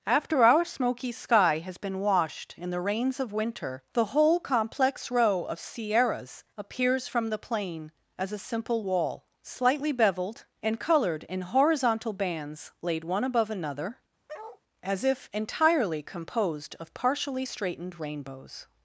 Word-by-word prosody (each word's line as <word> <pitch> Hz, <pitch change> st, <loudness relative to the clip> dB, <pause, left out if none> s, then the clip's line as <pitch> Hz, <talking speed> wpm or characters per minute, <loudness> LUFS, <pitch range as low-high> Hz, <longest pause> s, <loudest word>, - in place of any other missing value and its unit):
After 285 Hz, -7 st, +3 dB
our 300 Hz, +9 st, +8 dB
smoky 250 Hz, -5 st, -2 dB
sky 205 Hz, -9 st, +4 dB
has 180 Hz, +2 st, -10 dB
been 190 Hz, -1 st, -5 dB
washed 190 Hz, -5 st, 0 dB
in 180 Hz, +1 st, -7 dB
the 180 Hz, 0 st, -2 dB
rains 235 Hz, +8 st, -1 dB
of 240 Hz, -6 st, -3 dB
winter, 215 Hz, -, -4 dB
the 230 Hz, -1 st, +2 dB
whole 305 Hz, -, +4 dB
complex 260 Hz, 0 st, 0 dB
row 215 Hz, -7 st, +3 dB
of 165 Hz, -, -6 dB
Sierras 220 Hz, -, -1 dB
appears 250 Hz, +5 st, 0 dB
from 230 Hz, -2 st, 0 dB
the 215 Hz, -, -1 dB
plain 180 Hz, -9 st, -5 dB, 0.3 s
as 190 Hz, +2 st, -3 dB
a 210 Hz, -, -4 dB
simple 230 Hz, 0 st, -3 dB
wall, 185 Hz, -3 st, -1 dB, 0.2 s
slightly 280 Hz, +4 st, +1 dB
beveled, 205 Hz, -3 st, +1 dB, 0.2 s
and 220 Hz, +1 st, -1 dB
colored 250 Hz, -, +2 dB
in 185 Hz, +2 st, -6 dB
horizontal 245 Hz, -, +2 dB
bands 160 Hz, -6 st, -5 dB
laid 165 Hz, -2 st, -2 dB
one 190 Hz, +7 st, 0 dB
above 235 Hz, -4 st, +1 dB
another, 175 Hz, -, -5 dB, 0.9 s
as 195 Hz, +2 st, -3 dB
if 265 Hz, 0 st, 0 dB
entirely 215 Hz, -, +2 dB
composed 165 Hz, -2 st, -4 dB
of 165 Hz, -1 st, -13 dB
partially 260 Hz, +1 st, -1 dB
straightened 180 Hz, -8 st, -5 dB
rainbows. 145 Hz, -3 st, -9 dB
215 Hz, 145 wpm, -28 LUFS, 180-250 Hz, 0.9 s, our